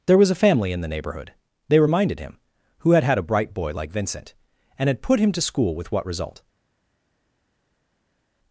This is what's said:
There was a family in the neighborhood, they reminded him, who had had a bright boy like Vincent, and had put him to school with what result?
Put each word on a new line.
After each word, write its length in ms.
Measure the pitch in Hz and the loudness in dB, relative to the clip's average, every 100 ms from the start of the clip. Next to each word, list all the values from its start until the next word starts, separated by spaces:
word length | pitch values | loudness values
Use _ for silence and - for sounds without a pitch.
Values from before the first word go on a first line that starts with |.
| - | 4
There 100 | 190 | 4
was 140 | 196 | 4
a 100 | 185 | 4
family 300 | 208 139 95 | 2 2 0
in 100 | 90 | -4
the 60 | 82 | -6
neighborhood, 460 | 78 76 - - _ _ _ _ | -6 -8 -10 -14 _ _ _ _
they 100 | 156 | 2
reminded 400 | 151 170 190 80 | 4 2 -2 -4
him, 200 | 71 - _ _ _ _ | -12 -18 _ _ _ _
who 140 | 160 | 2
had 100 | 170 | 2
had 160 | 135 120 | 2 -2
a 100 | 80 | 0
bright 240 | 107 107 | -2 -2
boy 220 | - 80 | -6 -6
like 180 | 80 78 | -6 -6
Vincent, 420 | 104 101 76 - _ _ _ _ - | -6 -6 -10 -16 _ _ _ _ -4
and 100 | 139 | -2
had 140 | 123 | -2
put 160 | - 254 | 0 2
him 140 | 208 | 2
to 80 | 175 | 0
school 340 | - - 104 | -4 -2 -2
with 160 | 80 87 | -2 -4
what 160 | 101 | -6
result? 380 | 92 87 82 - _ _ _ _ _ _ _ _ _ _ _ _ _ _ _ _ _ _ _ _ _ | -4 -8 -8 -12 _ _ _ _ _ _ _ _ _ _ _ _ _ _ _ _ _ _ _ _ _